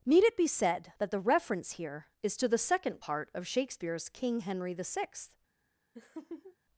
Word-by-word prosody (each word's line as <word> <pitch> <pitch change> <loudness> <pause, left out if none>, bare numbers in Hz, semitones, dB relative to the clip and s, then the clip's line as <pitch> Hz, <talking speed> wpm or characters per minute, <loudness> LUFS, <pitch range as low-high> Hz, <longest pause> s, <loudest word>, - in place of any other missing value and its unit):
Need 320 +9 +8
it 455 0 +7
be 345 -2 +4
said 180 - +1
that 205 -2 -1
the 205 - -1
reference 220 - +2
here 150 -3 -9 0.2
is 210 0 -1
to 250 - +3
the 235 0 +4
second 360 +8 +1
part 150 -1 -4
of 180 - -7
Shakespeare's 170 -10 -2
King 235 -1 -2
Henry 185 -3 -4
the 185 - -5
Sixth? 395 - -6
205 Hz, 170 wpm, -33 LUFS, 175-255 Hz, 0.2 s, Need